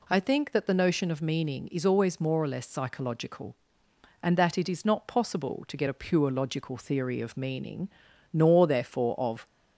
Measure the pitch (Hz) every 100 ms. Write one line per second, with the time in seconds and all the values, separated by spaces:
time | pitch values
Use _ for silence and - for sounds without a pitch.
0 | - 185 190 277 294 214 - 185 180 175
1 | 180 151 160 160 156 131 135 175 185 196
2 | 185 - 156 160 151 127 - - 131 -
3 | 127 117 120 - 104 - _ _ _ _
4 | - _ 175 175 170 190 175 175 214 214
5 | - 247 226 175 - - - 143 143 -
6 | - 170 143 131 135 139 - 123 - 139
7 | 127 123 113 - 131 131 131 104 185 _
8 | _ _ _ 160 160 170 170 127 123 135
9 | 120 - 123 113 - _ _